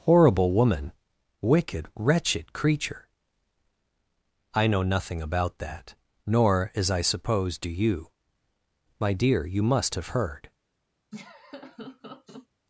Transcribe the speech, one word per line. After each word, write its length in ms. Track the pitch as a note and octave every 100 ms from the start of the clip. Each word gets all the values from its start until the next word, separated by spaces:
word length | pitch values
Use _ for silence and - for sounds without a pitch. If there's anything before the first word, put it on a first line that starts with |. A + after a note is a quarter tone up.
"Horrible 460 | - E3+ D3+ F#2+ F2+
woman; 420 | F#2+ B2 D#2+ C#2 - _ _ _ _
wicked, 460 | G#2 D#3+ D#3 E2 D2+
wretched 580 | - A2 E3 - - D#2+
creature!" 540 | - D3+ D3+ - - _ _ _ _ _ _ _ _ _ _ _ _ _ _ _
"I 120 | G#2+
know 160 | A2 G2
nothing 400 | F#2 F#2+ - E2+
about 380 | D#2 F2 F2+ _
that, 340 | - F2 - - _ _
nor, 460 | - A2+ A2 F#2 F#2
as 160 | - F#2
I 120 | F2+
suppose, 580 | E2+ F#2 - G#2+ F#2 E2+
do 100 | F2
you." 400 | E2+ A2 F#2 - _ _ _ _ _ _ _ _ _
"My 140 | G#2
dear, 320 | G2 B2+ A2
you 160 | F2 G2
must 360 | A2 C3 - F#2
have 120 | -
heard." 400 | B2+ F#2 - - _ _ _ _ _ _ - - - - C#4 C4 - A3 - - C4+ - A#3 _ _